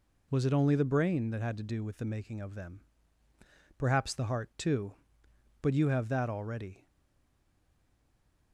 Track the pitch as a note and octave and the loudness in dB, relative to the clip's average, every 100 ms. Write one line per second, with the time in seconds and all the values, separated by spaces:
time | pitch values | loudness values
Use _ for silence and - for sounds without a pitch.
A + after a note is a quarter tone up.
0 | _ _ _ C3+ B2+ C#3+ C#3+ C#3+ C#3 C#3 | _ _ _ 0 2 4 4 4 4 4
1 | F3 E3 A2+ A2 A#2 G#2+ G#2+ A2+ G#2+ G#2 | 2 2 0 -2 -2 -4 -4 -4 -4 -4
2 | A2 A2 G2+ G#2+ G2 G2+ F2+ G2 _ _ | -4 -4 -6 -8 -8 -10 -12 -14 _ _
3 | _ _ _ _ - _ _ _ C3 C3+ | _ _ _ _ -20 _ _ _ 2 2
4 | - - A#2 B2 A2 - E3+ C3 G2+ - | 2 -6 -2 -4 -6 -4 0 0 -2 -10
5 | _ _ _ _ _ _ D3 C3+ D3+ B2+ | _ _ _ _ _ _ 0 2 4 2
6 | A2+ C3 A#2+ G#2 G#2 A#2 G2+ F#2+ _ _ | 0 -2 -2 -4 -6 -8 -8 -14 _ _
7 | _ _ _ _ _ _ _ _ _ _ | _ _ _ _ _ _ _ _ _ _
8 | _ _ _ _ _ | _ _ _ _ _